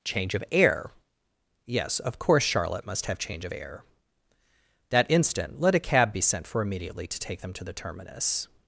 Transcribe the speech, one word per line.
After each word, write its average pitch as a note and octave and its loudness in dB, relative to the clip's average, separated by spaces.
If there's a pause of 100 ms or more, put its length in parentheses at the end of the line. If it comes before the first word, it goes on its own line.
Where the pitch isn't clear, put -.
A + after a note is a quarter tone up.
Change F#2+ -2
of G2+ -2
air - 4 (760)
yes, A#2+ -2
of - -4
course D3 4
Charlotte F2 0
must F#2+ -6
have F#2+ -2
change E2 -8
of F2 -8
air C#2+ -10 (1080)
that B2 6
instant. D3 2
Let F#3 4
a F3 4
cab A#2+ 4
be F#2+ -4
sent F2+ 0
for A2+ -2
immediately F2+ -4
to - -8
take - -6
them F#2+ -8
to - -10
the F#2 -8
terminus. - -6 (200)